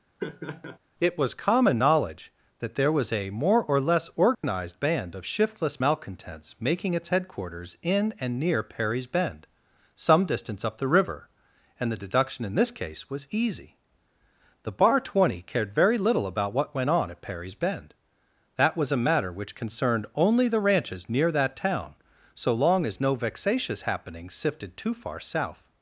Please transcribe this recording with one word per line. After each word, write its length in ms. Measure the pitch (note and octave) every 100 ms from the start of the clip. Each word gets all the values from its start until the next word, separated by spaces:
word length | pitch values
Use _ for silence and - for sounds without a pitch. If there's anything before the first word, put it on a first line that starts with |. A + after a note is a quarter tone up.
| _ _ E3 - D#3+ D#3 E3+ - _ _
It 180 | F3 E3+
was 180 | C3
common 440 | - - A#3+ A#3+ A#2
knowledge 540 | C3+ D#3 F#2 D#2+ - _ _ _
that 160 | A#2 -
there 160 | C#3
was 200 | D#3 A#2+
a 180 | A2 G2
more 320 | G#2 D#3 A#3
or 200 | - C#3
less 280 | C#3 E3+ - -
organized 640 | G3 A#3+ C3+ F#2+ F2 -
band 340 | D3 D#3+ F2+
of 120 | F#2 -
shiftless 560 | - G#3+ - D3+ -
malcontents 760 | C3 D#3 - F2+ F#2 D#2+ - -
making 340 | A#2 F3+ F#3+
its 160 | E3+ -
headquarters 720 | F#3 F3+ - F2+ E2+ F2 -
in 320 | E3+ G3 G#3+ G#3+
and 200 | B2+ B2
near 220 | E3 B2+
Perry's 460 | - - A2 B2 B2
Bend, 400 | F3 D#3+ D#2 - _ _ _ _
some 320 | - - D#3+ F#3
distance 360 | - - G2+
up 140 | A2+ -
the 100 | C3
river, 440 | E3+ E3+ D2 - _ _ _ _ _
and 120 | A#2+
the 60 | G#2+
deduction 480 | G2 B2+ C3 -
in 80 | G#2+
this 160 | G#2 A#3+
case 400 | - E2 D#2 -
was 180 | C#3 -
easy. 480 | G#3+ A#3 A2+ C#2 _ _ _ _ _ _ _ _ _
The 100 | -
Bar 300 | F#2+ G#3+ C4
twenty 400 | C4 G3 E3+ F2
cared 320 | - A#2+ G#2
very 240 | G#2+ F#3+ A#3
little 300 | G3 G#3 F#2+
about 260 | F2+ G2+
what 220 | A#2+ D3
went 160 | C3+ B2+
on 180 | E3 F2+
at 140 | F2
Perry's 320 | - F2 F2+
Bend 400 | - F3 D#3 D2+ _ _ _ _ _ _
that 220 | - C#3+ E3
was 140 | C#3
a 60 | C3
matter 360 | B2+ D#3+ F#2+
which 220 | F2+ G#2
concerned 500 | - A2+ - B2+ A#2 G#2+
only 340 | - F#3 A#3 B3
the 120 | A3+
ranches 500 | G3+ F#3+ - F#2 -
near 220 | A#2+ E3
that 240 | D3+ C3+
town 400 | - G3 D3+ D2+ - _ _ _
so 180 | - -
long 320 | A#2 D3+ F#3
as 160 | C3+ F#2+
no 140 | C3+
vexatious 680 | C3 A#2 - G3+ B3+ - G#2
happenings 540 | - F#2+ - E2+ F2
sifted 420 | - D3+ - G2 -
too 160 | A3
far 260 | A#3 - D#2+
south. 520 | - D#3+ A2 E2+ _ _